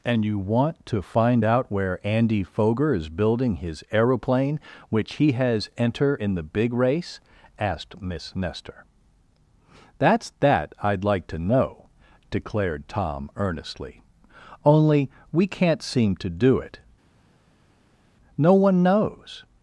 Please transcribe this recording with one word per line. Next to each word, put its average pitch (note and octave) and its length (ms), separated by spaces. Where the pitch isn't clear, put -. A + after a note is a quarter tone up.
"And A2+ 220
you G#2 140
want A#2 480
to G#2 140
find A2+ 440
out A#2 280
where F#2+ 360
Andy A2 360
Foger A#2 500
is D#2+ 160
building A2 460
his D#2+ 360
aeroplane B2+ 680
which A2 260
he D3 180
has A#2+ 440
enter C3 380
in G2+ 220
the E2 80
big A2 300
race?" B2+ 460
asked - 420
Miss F2+ 340
Nestor. - 500
"That's F#3 400
that A2+ 440
I'd G2+ 220
like G2+ 220
to - 120
know," G2 480
declared F#2 600
Tom D2 480
earnestly. D#2 640
"Only D3+ 440
we F#3 160
can't F3 340
seem G#2+ 360
to G2+ 120
do F#2+ 300
it. - 220
No E3 180
one G3 280
knows." - 640